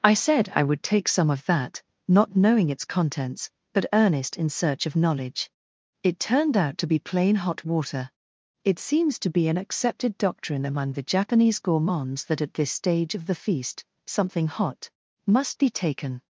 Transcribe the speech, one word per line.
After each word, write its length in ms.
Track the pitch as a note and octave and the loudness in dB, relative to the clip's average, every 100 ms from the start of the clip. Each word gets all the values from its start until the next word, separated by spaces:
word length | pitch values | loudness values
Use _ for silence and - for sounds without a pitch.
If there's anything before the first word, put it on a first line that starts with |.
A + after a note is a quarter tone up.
I 120 | G#3 | 4
said 360 | G#3+ - D4+ G#3+ | 4 2 0 2
I 80 | - | 0
would 180 | C#3+ D3 | 2 0
take 260 | - G#3 - | 0 0 0
some 220 | - D#3 | 0 2
of 160 | C#3 | 0
that, 380 | - E3 B2+ - _ _ - | 0 -2 -2 -10 _ _ 2
not 280 | F#3 G#3+ | 4 4
knowing 360 | F#3+ G3+ A#3 D#3+ | 2 4 4 0
its 140 | C#3 | -2
contents, 640 | - F#3 D#3 C#3 B2+ - - _ _ | -4 -2 -2 -2 -6 -6 -14 _ _
but 140 | G3+ F3+ | -2 0
earnest 420 | G#3+ G#3+ D3 B2+ | 2 4 2 -4
in 140 | - D#3 | -4 -4
search 380 | - E3 C#3 D#3 | 0 -2 -2 -2
of 80 | |
knowledge. 560 | D#3+ E3 C#3 B2+ - - _ _ _ _ _ | 2 2 0 -4 -8 -10 _ _ _ _ _
It 180 | F#3 E3+ | -2 -2
turned 380 | - B3+ D#4+ A3+ | 0 0 2 2
out 220 | D3 - | 0 -2
to 80 | D#3+ | -2
be 100 | D#3 | -2
plain 380 | - F#3 F#3+ | 0 0 2
hot 280 | G#3 F3+ D#3+ | 2 0 -4
water. 440 | D#3+ E3 D3 C3+ B2+ _ _ _ _ _ | -2 -2 -2 -6 -8 _ _ _ _ _
It 140 | G3+ F3+ | -2 -2
seems 400 | - D4+ E4 - | -2 0 0 0
to 100 | F#3 | -2
be 180 | F3 D#3+ | 0 0
an 100 | E3 | 0
accepted 600 | G3 - A#3+ - B3 - | -4 -4 -4 -2 -6 0
doctrine 480 | G3 - - C#3 | -2 -2 -6 -4
among 280 | C#3 C#3+ C#3 | -2 -2 -4
the 100 | C3+ | -4
Japanese 560 | C3+ F#3 G3+ A#3 A3+ G#3 | -2 -2 2 4 4 2
gourmands 680 | - D#3+ D#3+ E3+ C3 C3+ | 0 2 2 0 -2 -6
that 160 | - D3+ | -4 -2
at 140 | D3 | -2
this 160 | - D3 | -2 -4
stage 420 | - F#3 E3+ D#3+ | -2 0 0 -2
of 140 | F#3+ E3 | -6 -4
the 80 | |
feast" 500 | F3+ - D3+ B2 - - _ - | -4 -2 -2 -4 -12 -20 _ -6
something 400 | - F#3+ F3 D#3+ | -2 -2 0 -2
hot" 420 | - E3+ - - _ _ _ - | 0 -2 -2 -18 _ _ _ 2
must 320 | A3+ C#4 - | 2 2 0
be 100 | C4+ | 0
taken. 520 | - F3 C#3+ C3+ B2 _ _ | 0 -2 -2 -6 -6 _ _